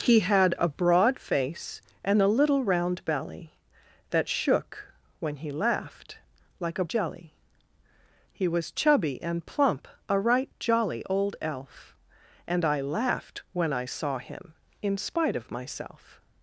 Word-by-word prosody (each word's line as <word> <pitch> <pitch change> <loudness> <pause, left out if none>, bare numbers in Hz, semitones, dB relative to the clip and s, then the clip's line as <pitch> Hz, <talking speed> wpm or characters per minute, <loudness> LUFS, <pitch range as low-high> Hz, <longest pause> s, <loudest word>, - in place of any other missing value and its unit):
He 235 -3 +7
had 190 -2 +4
a 170 - +3
broad 180 - +4
face 140 +4 -3 0.2
and 200 +1 +4
a 195 - +5
little 275 +5 +4
round 180 -3 0
belly 155 +1 -4 0.6
That - - +2
shook, - - 0 0.3
when 150 -2 -3
he 150 +1 -7
laughed, 210 +12 -2 0.4
like 170 0 -4
a 185 - +2
jelly. 170 -6 -3 1.0
He 185 -3 -1
was 170 -1 -2
chubby 210 - +3
and 170 0 -3
plump 255 - +1 0.2
a 200 - +3
right 245 +6 +2
jolly 230 - +1
old 200 +1 0
elf; 140 -4 -7 0.5
And 175 0 0
I 150 -2 +2
laughed, 155 - -2
when 170 -4 0
I 125 -1 -2
saw 135 +1 -3
him, 160 +6 -13 0.3
in 200 -1 0
spite 320 - 0
of - - -7
myself. - - -9
180 Hz, 140 wpm, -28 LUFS, 155-210 Hz, 1.0 s, He